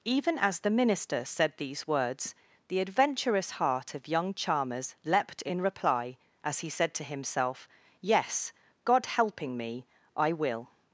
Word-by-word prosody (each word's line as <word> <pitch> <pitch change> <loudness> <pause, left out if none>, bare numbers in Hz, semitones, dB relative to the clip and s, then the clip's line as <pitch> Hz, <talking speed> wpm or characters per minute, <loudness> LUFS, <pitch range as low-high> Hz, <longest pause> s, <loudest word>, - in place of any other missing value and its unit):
Even 280 +8 +2
as 195 -4 +2
the 205 - +2
minister 215 - +2
said 155 +1 +1
these 140 -1 -6
words, 135 -3 -1 0.4
the 185 - 0
adventurous 230 0 +2
heart 130 0 -1
of 145 -2 -10
young 165 +5 +1
Chalmers 130 -7 -1
leapt 190 +6 +2
in 180 -1 -3
reply 125 -10 +1 0.3
as 150 -1 -1
he 165 - -6
said 165 +2 +1
to 155 - -2
himself, 135 -3 -3 0.3
"Yes, - - +2 0.3
God 245 +1 +5
helping 185 - 0
me, 120 +1 -6 0.3
I 155 +1 +3
will." 125 -8 -2
155 Hz, 150 wpm, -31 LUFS, 130-195 Hz, 0.4 s, God